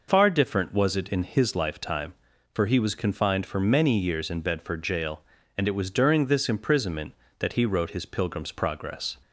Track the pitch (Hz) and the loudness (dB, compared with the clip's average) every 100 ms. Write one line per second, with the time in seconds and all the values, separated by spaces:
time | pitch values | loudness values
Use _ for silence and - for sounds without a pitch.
0 | - 190 202 156 131 101 90 101 98 95 | 4 4 6 4 2 0 0 2 2 0
1 | 90 92 87 - 120 92 78 - - 78 | -2 -4 0 0 0 0 -2 -4 -6 -6
2 | 76 - _ _ _ - 104 127 107 - | -6 -14 _ _ _ -2 2 2 2 0
3 | 107 - 104 95 95 98 98 139 160 110 | -4 0 0 0 -2 0 2 4 4 2
4 | 90 80 78 85 85 82 - 82 80 87 | 0 -2 -4 -4 -4 -4 -4 -6 -4 -4
5 | 80 78 _ _ _ - 101 98 95 - | -4 -8 _ _ _ -4 -2 -2 -2 2
6 | 139 156 131 139 - 107 - 147 104 78 | 4 4 2 0 0 -4 0 0 0 -4
7 | 76 - _ _ 90 - 117 92 85 92 | -6 -12 _ _ -2 0 0 0 0 -4
8 | - - 90 82 78 - 82 76 76 - | -6 -4 -2 -4 -8 -4 -4 -2 -10 -10
9 | - - _ | -12 -12 _